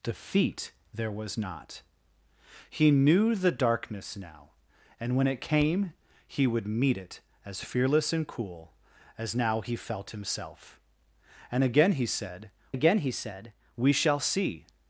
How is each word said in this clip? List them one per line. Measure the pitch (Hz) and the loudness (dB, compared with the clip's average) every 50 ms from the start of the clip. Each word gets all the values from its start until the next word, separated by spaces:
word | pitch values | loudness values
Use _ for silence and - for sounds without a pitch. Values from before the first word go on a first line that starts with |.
| - | -4
Defeat | 117 104 - - - - 202 180 104 - - - - _ _ _ _ - | -6 -6 -6 -12 0 2 2 2 2 -2 -6 -12 -14 _ _ _ _ -6
there | 113 113 110 | -4 -4 -4
was | 101 107 107 107 - | -4 -6 -6 -6 -4
not. | 117 104 92 85 78 - - - - _ _ _ _ _ _ _ _ _ _ _ _ _ - - - - _ | -4 -4 -4 -6 -10 -12 -16 -20 -20 _ _ _ _ _ _ _ _ _ _ _ _ _ -20 -20 -20 -20 _
He | - - 156 151 | 0 4 6 6
knew | 147 139 135 143 165 196 214 226 233 | 6 6 6 6 6 6 4 2 2
the | 196 180 180 | 2 2 0
darkness | 143 117 131 117 117 113 - - 107 98 92 - - | 2 4 2 2 2 0 -2 -10 -10 -10 -10 -12 -12
now, | 101 92 85 78 76 71 - _ _ _ _ _ _ _ _ _ _ | -12 -12 -14 -16 -18 -20 -20 _ _ _ _ _ _ _ _ _ _
and | 120 120 127 | -2 0 2
when | 131 135 | 2 2
it | 135 135 127 | 2 0 -2
came | - - 156 151 147 151 165 196 202 175 - _ _ _ _ _ _ | -2 0 2 4 4 4 2 0 -2 -4 -6 _ _ _ _ _ _
he | _ - - 139 | _ 0 2 2
would | 123 113 117 98 | 2 2 0 -2
meet | 104 107 113 135 139 117 | -2 -2 2 2 2 2
it | 98 92 - - - _ _ _ _ _ | 0 -4 -12 -18 -20 _ _ _ _ _
as | 101 95 - - | -12 -10 -10 -10
fearless | - - 123 127 135 143 156 151 - 165 | -4 0 0 2 4 2 2 0 0 -2
and | 165 156 | -2 -4
cool | - - - 110 92 87 82 82 - _ _ _ _ _ - - - _ | -4 -6 -8 -8 -8 -8 -14 -16 -20 _ _ _ _ _ -20 -20 -20 _
as | - 113 104 98 | -8 -8 -4 -2
now | 123 120 113 110 113 | 0 2 2 0 0
he | 101 120 120 | -2 -4 -6
felt | 110 - - 110 98 101 - | -6 -4 -6 -8 -8 -6 -10
himself. | - 104 101 - - 110 90 80 80 - - - - _ _ _ _ _ _ _ _ _ _ _ - - - - | -10 -10 -6 -6 -6 -6 -8 -10 -12 -18 -20 -20 -20 _ _ _ _ _ _ _ _ _ _ _ -20 -20 -12 -4
And | 123 127 135 | 0 0 0
again | 127 117 143 165 208 180 | 4 4 4 4 4 2
he | 131 120 | 0 -2
said | 110 - - 107 92 90 92 107 - _ _ _ _ | -4 -4 -6 -8 -10 -10 -14 -16 -18 _ _ _ _
again | - 127 135 160 214 208 | -4 2 2 4 4 4
he | 147 135 | 0 -2
said, | 117 - - 113 98 98 107 113 - _ _ _ _ | -4 -4 -10 -10 -12 -12 -16 -18 -20 _ _ _ _
"We | - 120 139 139 | 2 2 4 4
shall | - - 156 143 143 | 4 2 2 0 0
see!" | - - - 190 202 131 85 78 - _ _ _ _ | -2 -2 -2 -2 -2 -2 -4 -8 -14 _ _ _ _